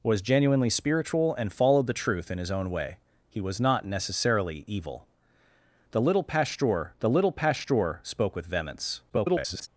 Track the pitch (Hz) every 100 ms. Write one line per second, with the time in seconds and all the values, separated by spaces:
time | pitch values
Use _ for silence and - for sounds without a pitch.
0 | 117 107 104 135 139 135 120 - 143 160
1 | - 165 160 135 107 - 127 143 123 -
2 | - 90 - 90 90 95 92 87 71 -
3 | _ _ _ 110 95 95 131 127 98 98
4 | - - 123 110 90 78 - 104 80 60
5 | - _ _ _ _ _ _ _ _ 110
6 | 131 190 - 156 143 - 127 92 78 _
7 | 110 143 139 - 156 135 - 127 87 76
8 | - - 104 92 82 87 76 - - -
9 | _ 120 107 175 - 85 -